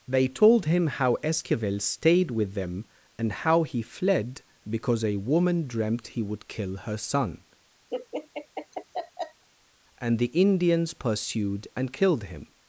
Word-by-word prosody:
They 130 0 +3
told 215 - +6
him 170 +2 +3
how 130 -3 +1
Esquivel 115 -10 0
stayed 165 - +3
with 105 -4 -2
them 95 +1 -5 0.3
and 115 -1 -1
how 165 +9 +3
he 125 -6 -4
fled 130 - -1 0.3
because 115 +1 -1
a 105 -2 0
woman 165 - +1
dreamt 115 -1 -3
he 115 - -5
would 105 -1 -6
kill 95 -3 -6
her 105 +2 -6
son, 140 +6 -1 2.6
and 115 -2 0
the 120 0 0
Indians 175 -2 +3
pursued 105 -3 -2
and 130 0 -3
killed 165 - +2
him. 85 -6 -12
120 Hz, 130 wpm, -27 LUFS, 105-165 Hz, 2.6 s, told